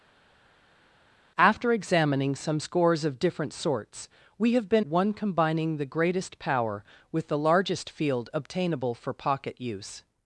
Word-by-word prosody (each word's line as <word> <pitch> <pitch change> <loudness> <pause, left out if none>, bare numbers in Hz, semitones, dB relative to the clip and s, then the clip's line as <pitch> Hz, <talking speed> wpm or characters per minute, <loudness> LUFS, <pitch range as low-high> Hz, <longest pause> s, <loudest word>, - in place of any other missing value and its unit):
After 220 +5 +6
examining 150 -10 +2
some 155 +2 -2
scores 170 +3 +2
of 145 -5 -2
different 175 +5 -2
sorts, - - -4 0.3
we 230 +3 +3
have 245 -4 +2
been 220 +2 +4
one 180 +7 +1
combining 160 -6 0
the 145 - -3
greatest 170 +7 -1
power 115 -8 -1 0.3
with 160 -1 -3
the 150 -2 0
largest 170 +3 +2
field 130 -7 -2
obtainable 155 -4 -3
for 130 +2 -7
pocket 135 -2 -4
use. 110 -5 -9
160 Hz, 135 wpm, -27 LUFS, 135-180 Hz, 0.3 s, After